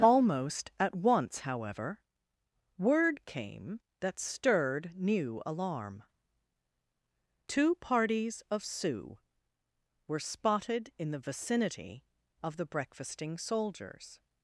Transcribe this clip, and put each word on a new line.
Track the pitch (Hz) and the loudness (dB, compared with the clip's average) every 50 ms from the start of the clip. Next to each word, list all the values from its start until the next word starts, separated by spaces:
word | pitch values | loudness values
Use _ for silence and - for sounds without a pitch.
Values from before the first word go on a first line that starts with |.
Almost | 220 226 247 269 254 214 147 131 131 147 - - - - _ - | 10 10 10 10 8 6 4 2 0 -2 -4 -6 -10 -10 _ 0
at | 190 196 - | 0 0 0
once, | 180 175 240 247 185 131 - - - | 2 4 6 6 6 2 -2 -6 -8
however, | - 135 127 120 110 104 101 - 110 143 208 _ _ _ _ _ _ _ _ _ _ _ _ _ _ _ _ | -6 -4 -4 -4 -4 -6 -6 -4 -6 -6 -6 _ _ _ _ _ _ _ _ _ _ _ _ _ _ _ _
word | - 180 233 294 320 330 330 302 277 _ | 0 4 4 4 6 4 2 0 -2 _
came | - - 135 110 101 101 107 92 139 208 233 _ _ _ _ | -8 -8 -8 -8 -8 -10 -12 -10 -10 -12 -12 _ _ _ _
that | - 190 - | -4 -4 -4
stirred | - - - - - - 277 220 175 143 131 135 147 170 175 170 | -4 -8 -8 -8 0 4 4 4 4 4 2 -2 -4 -6 -8 -8
new | 185 185 196 220 196 147 120 113 110 - | -2 0 2 2 2 0 -2 -4 -6 -6
alarm. | - 156 165 190 190 165 123 104 104 98 101 - _ _ _ _ _ _ _ _ _ _ _ _ _ _ _ _ _ _ _ _ _ _ _ _ _ _ _ _ | -6 -4 -4 -4 -4 -4 -4 -6 -8 -10 -14 -16 _ _ _ _ _ _ _ _ _ _ _ _ _ _ _ _ _ _ _ _ _ _ _ _ _ _ _ _
Two | - - 277 294 320 349 | -4 0 2 4 4 2
parties | _ - - 254 233 220 214 226 220 220 226 220 - - _ | _ 0 2 2 4 4 4 0 -2 -2 -4 -6 -10 -6 _
of | 208 214 - | -4 -4 -4
Sioux | - - - - 170 123 101 65 62 - - _ _ _ _ _ _ _ _ _ _ _ _ _ _ _ _ _ | -8 -8 -2 -2 -2 -2 -2 -6 -10 -16 -18 _ _ _ _ _ _ _ _ _ _ _ _ _ _ _ _ _
were | - 151 151 | -6 -6 -6
spotted | - - - _ - 220 208 202 - - 233 233 220 - _ | -6 -8 -10 _ 2 2 2 2 0 -4 -6 -6 -6 -10 _
in | - 165 151 | -6 -4 -4
the | 151 139 | -4 -4
vicinity | - 139 135 - - - 240 240 226 175 - - 82 90 101 131 _ _ _ _ _ _ _ _ | -6 -8 -8 -8 -4 0 0 2 2 0 -2 -8 -12 -12 -14 -16 _ _ _ _ _ _ _ _
of | - 165 151 | -8 -8 -4
the | 165 175 | -4 -6
breakfasting | - - 156 131 _ - - 135 - - - 160 156 165 | -2 -2 -4 -4 _ -8 -12 -12 -10 -8 -8 -6 -6 -6
soldiers. | 165 - - 226 220 214 208 180 - 101 - - - - - - _ _ _ _ _ | -6 -4 -2 -2 -2 -2 -4 -6 -8 -14 -14 -14 -16 -20 -20 -20 _ _ _ _ _